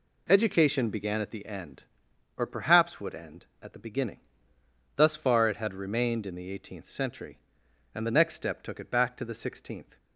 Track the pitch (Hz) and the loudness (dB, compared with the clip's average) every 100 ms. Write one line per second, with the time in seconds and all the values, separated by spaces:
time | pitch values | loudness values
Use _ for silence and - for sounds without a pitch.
0 | _ _ - 196 220 - 151 - 117 104 | _ _ 4 4 4 4 4 4 0 -2
1 | 104 107 104 104 98 101 78 - _ _ | -2 -2 -4 -6 -8 -8 -8 -16 _ _
2 | _ _ _ - 120 113 104 175 165 - | _ _ _ -6 -4 -4 4 6 6 -4
3 | 98 80 82 76 - _ 107 - 113 113 | -8 -8 -12 -16 -20 _ -16 -12 -6 -2
4 | 120 73 _ _ _ _ _ _ _ - | -2 -4 _ _ _ _ _ _ _ 2
5 | 156 - 131 120 110 101 107 95 98 113 | 2 4 2 4 4 0 -6 -4 -2 0
6 | 123 117 98 90 92 98 - 90 - - | 0 0 -4 -8 -6 -8 -10 -14 -10 -4
7 | 131 - 78 - _ _ _ _ _ 110 | -4 -4 -14 -14 _ _ _ _ _ -4
8 | 113 123 165 - 107 90 - 98 98 123 | 2 4 4 0 -4 -4 -8 -10 -2 2
9 | 123 - 117 113 127 - - 101 - - | 2 -2 -8 -4 -6 -8 -10 -10 -12 -20
10 | _ | _